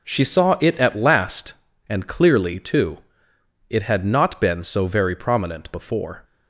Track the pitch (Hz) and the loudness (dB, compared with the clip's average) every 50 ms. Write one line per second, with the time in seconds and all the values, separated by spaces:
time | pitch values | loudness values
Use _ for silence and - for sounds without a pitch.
0 | _ - - - 139 - - 185 180 185 185 - 151 165 165 - 127 123 - 107 | _ -4 -2 0 0 2 2 2 4 4 2 2 2 0 2 2 0 0 0 2
1 | 113 143 160 110 92 - - - - - - _ _ _ _ _ _ - 110 98 | 2 4 4 4 2 -2 -6 -8 -10 -12 -16 _ _ _ _ _ _ -6 -6 -6
2 | - - - - 170 175 143 110 90 87 87 92 _ - - 151 104 80 76 - | -6 -8 0 4 4 6 6 4 2 0 -6 -8 _ -2 0 0 0 0 -4 -12
3 | _ _ _ _ _ _ _ _ _ _ _ _ _ _ - 110 101 - 110 98 | _ _ _ _ _ _ _ _ _ _ _ _ _ _ -4 -4 0 0 -2 0
4 | 92 101 113 139 160 185 - - - 90 87 87 85 - - 101 95 92 95 107 | 0 0 2 2 0 0 0 0 0 0 0 -2 -6 -4 -2 -2 -2 0 0 0
5 | 95 90 90 - - - 120 113 92 85 82 78 - - - 85 - - 117 107 | 0 0 -2 -4 -2 -2 -2 -2 -2 -4 -8 -12 -14 -14 -14 -14 -8 -6 -6 -6
6 | 90 80 82 - _ _ _ _ _ | -6 -8 -12 -18 _ _ _ _ _